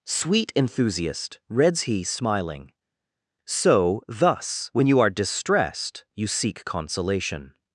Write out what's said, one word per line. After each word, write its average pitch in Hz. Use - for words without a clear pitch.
Sweet 208
enthusiast!" 101
reads 160
he 101
smiling:" 87
so, 101
thus, -
when 139
you 135
are 107
distressed, -
you 104
seek -
consolation." 85